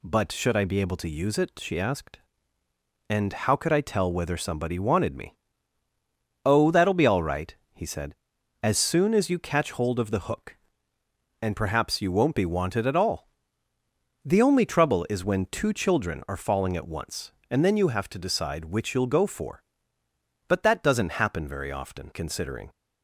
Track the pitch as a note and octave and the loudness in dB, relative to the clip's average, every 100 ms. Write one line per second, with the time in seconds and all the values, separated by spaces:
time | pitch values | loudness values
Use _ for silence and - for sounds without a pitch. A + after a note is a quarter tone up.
0 | E2+ A2 G2 - B2 G#2+ G2 G2 F#2+ F2+ | 0 -2 -2 -2 0 2 0 0 -2 -4
1 | E2 D2+ G2 G#2 F3+ - - E2 G2+ C#3 | -6 -4 -4 -2 -4 -6 -8 -4 -4 -6
2 | - - _ _ _ _ _ _ _ _ | -10 -20 _ _ _ _ _ _ _ _
3 | _ G#2 G2+ - - C#3+ E3 D3+ C#3 G#2+ | _ -2 -2 -2 0 0 2 -2 -2 -2
4 | F#2 F2 E2+ E2+ - D#2 D#2+ F2 G#2 F3 | 0 -2 -4 -4 -6 -6 -6 -4 0 0
5 | A2 C2+ G1+ _ _ _ _ _ _ _ | 0 -6 -14 _ _ _ _ _ _ _
6 | _ _ _ _ C3+ C#3+ D3+ E3+ F3 F#3 | _ _ _ _ 4 6 8 6 4 6
7 | C3+ F#2 D#2+ C#2+ D#2+ - _ - D#2+ - | 6 6 2 -4 -8 -16 _ -12 -10 -8
8 | D2 - _ _ _ _ A2 G#2+ - E3 | -10 -12 _ _ _ _ 0 2 2 2
9 | G3+ A3 F3+ F3 - D3 - - B2 A#2+ | 4 2 0 -4 -2 -2 -2 -2 0 0
10 | A2 G#2+ - - - - _ _ _ _ | -2 -2 -4 -10 -10 -20 _ _ _ _
11 | _ _ _ _ A2 G2+ G#2 A#2 A#2 - | _ _ _ _ -6 -2 0 0 0 -4
12 | F#2+ F#2 C#3+ C3+ F2+ F2 F#2 A#2 A#2+ D#3 | 0 2 2 2 -2 -2 -2 -2 0 0
13 | A3 - _ _ _ _ _ _ _ _ | 0 -2 _ _ _ _ _ _ _ _
14 | _ _ C3+ F#3 B3+ C#4 G#3+ - D#3+ F#2 | _ _ 2 4 6 6 4 4 4 2
15 | D#2+ G2+ F#2+ G2 F#2 - G#2+ G#2+ - F3 | 0 -4 0 0 -2 -2 -4 0 0 0
16 | F2 C#2+ - F#2 - G2+ F#2+ F2 E2 D#2 | 0 -8 -8 -8 -2 0 0 -2 -4 -8
17 | - - - _ _ B2 F3+ G#3+ F#3 A2 | -8 -12 -14 _ _ 2 4 4 2 0
18 | - F#2+ F2 - D2 D#2 D#2+ G#2 - B2+ | -4 -8 -4 -4 -4 -6 -4 -4 -2 -2
19 | B2+ D3 G3 - D2 - _ _ _ _ | 2 2 0 -4 -10 -12 _ _ _ _
20 | _ _ _ _ _ F3+ G#3+ A3+ D3 B2 | _ _ _ _ _ 2 2 2 2 2
21 | F2 - G#2+ - D2 C#2 C#2 C#2 C2 - | 0 0 -2 -2 -8 -8 -8 -8 -10 -14
22 | - - E2 - C2+ B1 G1+ _ _ _ | -14 -10 -8 -6 -6 -8 -12 _ _ _